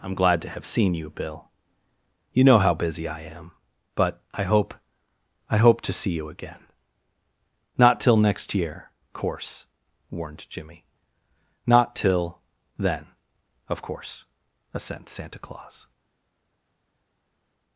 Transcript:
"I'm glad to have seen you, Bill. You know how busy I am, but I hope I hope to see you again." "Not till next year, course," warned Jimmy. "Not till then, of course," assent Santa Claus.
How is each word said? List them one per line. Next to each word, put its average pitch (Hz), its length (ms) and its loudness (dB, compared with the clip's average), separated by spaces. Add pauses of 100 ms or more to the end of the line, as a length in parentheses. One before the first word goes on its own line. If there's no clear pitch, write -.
"I'm 98 140 -6
glad 87 260 4
to - 80 -10
have - 160 -12
seen 98 300 0
you, 78 140 -8
Bill. 78 420 -10 (800)
You 131 100 4
know 131 140 8
how 95 160 4
busy 82 340 -4
I 78 140 -10
am, 82 300 -16 (440)
but 87 240 0 (140)
I 104 100 -4
hope 104 300 2 (760)
I 113 80 2
hope 113 240 6
to - 120 -4
see - 180 -2
you 78 180 -6
again." - 360 -16 (1120)
"Not 123 220 6
till 117 180 6
next 107 380 0
year, 82 340 -4 (240)
course," - 540 -8 (420)
warned 80 400 -10
Jimmy. 80 360 -14 (800)
"Not 120 280 4
till 87 440 0 (380)
then, 80 300 -2 (600)
of 87 140 -4
course," - 440 -14 (480)
assent - 360 -10
Santa - 300 -12
Claus. - 500 -18 (1900)